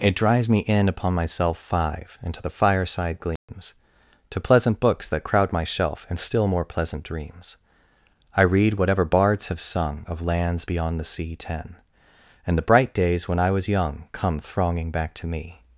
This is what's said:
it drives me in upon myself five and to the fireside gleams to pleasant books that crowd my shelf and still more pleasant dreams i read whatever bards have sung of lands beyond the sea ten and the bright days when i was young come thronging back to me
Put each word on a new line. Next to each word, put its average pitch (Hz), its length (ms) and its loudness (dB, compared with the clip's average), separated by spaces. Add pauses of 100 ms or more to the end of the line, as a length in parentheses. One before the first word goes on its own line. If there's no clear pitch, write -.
it 101 140 2
drives 113 340 2
me 107 120 4
in 104 280 2
upon 92 240 -2
myself 85 460 0
five 85 640 -4
and 87 100 -6
to - 80 -10
the 87 100 -6
fireside 92 680 0
gleams - 540 -8 (560)
to - 100 -6
pleasant 120 400 4
books 110 300 0
that 80 140 -4
crowd 98 280 2
my 82 140 -2
shelf - 420 -4
and 87 100 -4
still 107 300 0
more 87 160 0
pleasant 80 400 -6
dreams 80 540 -12 (760)
i 98 60 6
read 98 320 6
whatever 95 300 2
bards 95 440 2
have 87 120 -6
sung 78 480 -2
of 85 160 -6
lands 85 400 0
beyond 82 380 -2
the 80 40 -8
sea 80 300 -6
ten 82 400 -10 (720)
and 85 100 2
the 78 60 2
bright 120 320 4
days 87 320 2
when 87 140 0
i 92 100 2
was 98 180 -2
young 80 440 -2
come 82 260 -2
thronging 85 520 -2
back 82 240 -4
to - 120 -10
me 82 360 -8 (160)